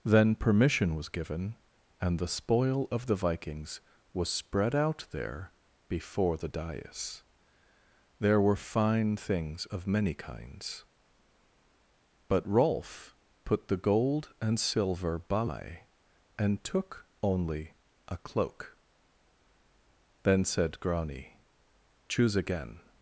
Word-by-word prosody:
Then 110 Hz, 0 st, +7 dB
permission 110 Hz, -, +5 dB
was 75 Hz, -, -6 dB
given, 90 Hz, +6 st, -5 dB, 0.4 s
and 90 Hz, -1 st, 0 dB
the 90 Hz, -, -2 dB
spoil 130 Hz, +8 st, +2 dB
of 120 Hz, 0 st, -2 dB
the 110 Hz, -4 st, +2 dB
vikings 80 Hz, -4 st, -4 dB, 0.3 s
was -, -, -1 dB
spread 100 Hz, +4 st, 0 dB
out 155 Hz, +2 st, +1 dB
there -, -, -7 dB, 0.3 s
before 90 Hz, -5 st, -1 dB
the -, -, -5 dB
dais; 80 Hz, 0 st, -7 dB, 1.0 s
there 105 Hz, 0 st, +5 dB
were 100 Hz, 0 st, +5 dB
fine 110 Hz, 0 st, +2 dB
things 85 Hz, -5 st, -3 dB
of 95 Hz, -2 st, -8 dB
many 100 Hz, -4 st, +2 dB
kinds. -, -, -10 dB, 1.4 s
But -, -, +2 dB
Rolf -, -, +1 dB, 0.3 s
put -, -, 0 dB
the 100 Hz, -, +1 dB
gold 120 Hz, +11 st, +2 dB
and 110 Hz, 0 st, +1 dB
silver 90 Hz, -7 st, +1 dB
by, 100 Hz, +7 st, -4 dB, 0.5 s
and 100 Hz, -1 st, +1 dB
took 190 Hz, 0 st, -4 dB
only 80 Hz, -6 st, -1 dB, 0.3 s
a -, -, -7 dB
cloak. -, -, -4 dB, 1.4 s
Then 95 Hz, -1 st, +5 dB
said 85 Hz, -4 st, 0 dB
Grani: 80 Hz, -7 st, -4 dB, 0.6 s
"Choose 115 Hz, -4 st, +3 dB
again." 95 Hz, -, -3 dB
100 Hz, 110 wpm, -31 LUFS, 85-110 Hz, 1.4 s, Then